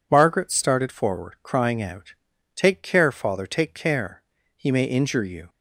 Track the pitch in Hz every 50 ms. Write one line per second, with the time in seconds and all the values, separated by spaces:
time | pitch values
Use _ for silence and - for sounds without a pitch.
0 | _ _ 147 143 151 165 - - - - - - - 143 131 127 131 123 - -
1 | 127 104 92 87 85 92 - _ _ - - 131 120 120 120 113 104 90 90 101
2 | - - - _ _ _ _ _ _ _ _ - - 196 185 _ - - - 185
3 | 165 139 - - - 107 95 95 95 - - - 160 - _ - - 170 147 131
4 | 104 85 - _ _ _ _ _ _ _ _ _ - 143 131 131 127 127 127 127
5 | 143 139 - 127 104 92 90 80 82 85 _ _